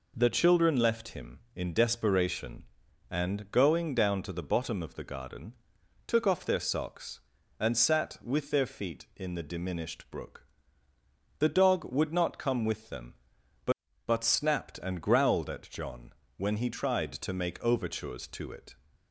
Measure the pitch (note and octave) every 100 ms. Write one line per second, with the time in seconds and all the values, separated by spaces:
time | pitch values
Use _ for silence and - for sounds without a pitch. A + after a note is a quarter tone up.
0 | _ - A#2+ - F3 F3 E3 C#3 A#2 A2
1 | - - A#1+ C2 - - F2+ E2 A#2 -
2 | A2 F#2+ F2+ - B1 A1+ - _ _ _
3 | _ F2+ F2+ G2+ G2+ B2 C#3+ E3 E3 A#2+
4 | G#2 G2 F2+ E2+ D2+ A2 C3 G#2 D#2+ -
5 | C#2+ C#2 C2 A#1 F2+ - _ _ _ _
6 | - A#3 G#3+ - - F#2+ - E2+ A#1+ -
7 | - - _ _ _ _ A2 A#2 - D#3
8 | - - A2+ C#3+ D3 C#3+ B2+ - F#2+ D2
9 | - - F#2 F2 D#2 E2+ F2+ F2 D#2 -
10 | - D2 B1 - _ _ _ _ _ _
11 | _ _ _ _ D#3 F3 F#3+ F#3 - B2+
12 | D3+ E3+ E3+ - C#3+ B2+ A2 G#2+ - C2
13 | A#1 - _ _ _ _ - - _ _
14 | - A2+ - - D3+ C#3 - - F#2+ F2+
15 | G2+ B2 C#3 F#2 D2+ D2 - - D2+ B1
16 | A1+ - _ - G2 G#2+ B2 - C#3 A2+
17 | D#2 - - F#2 F2+ - A#2+ A#2+ F2+ -
18 | C#2+ B1 - - C#2+ - - - _ _
19 | _